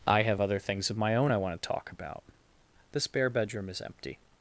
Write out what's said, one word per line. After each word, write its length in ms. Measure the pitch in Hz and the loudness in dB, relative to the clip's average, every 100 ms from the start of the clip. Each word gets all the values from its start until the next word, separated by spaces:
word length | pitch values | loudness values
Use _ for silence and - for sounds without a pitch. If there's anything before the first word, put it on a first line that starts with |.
| - | 4
I 160 | 107 | 4
have 180 | 110 98 | 4 2
other 200 | 98 98 | 2 2
things 320 | - 98 95 | 0 -2 -2
of 60 | 110 | 0
my 180 | 107 | 2
own 180 | 113 143 | 4 4
I 60 | 110 | 2
want 240 | 95 85 | 0 -4
to 80 | - | -4
talk 200 | - - | -6 -6
about. 320 | 87 78 - - - _ _ _ - - | -12 -10 -12 -16 -20 _ _ _ -20 -6
The 60 | 147 | -4
spare 300 | - 135 131 | -2 0 2
bedroom 400 | 120 107 110 95 | 2 0 -2 -6
is 120 | 92 | -8
empty." 380 | - - - - _ _ | -10 -10 -10 -12 _ _